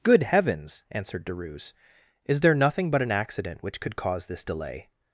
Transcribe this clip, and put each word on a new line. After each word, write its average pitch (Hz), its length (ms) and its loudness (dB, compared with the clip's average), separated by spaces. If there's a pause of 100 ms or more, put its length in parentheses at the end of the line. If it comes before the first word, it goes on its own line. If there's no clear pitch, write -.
"Good 220 200 8
heavens!" 107 640 0
answered 95 380 -6
Derues, 85 460 -8 (520)
"is 143 140 0
there 160 160 6
nothing 147 340 2
but 143 140 2
an 123 80 0
accident 101 480 -2
which - 220 -8
could - 160 -6
cause 90 300 -4
this - 160 -8
delay? 76 440 -8 (260)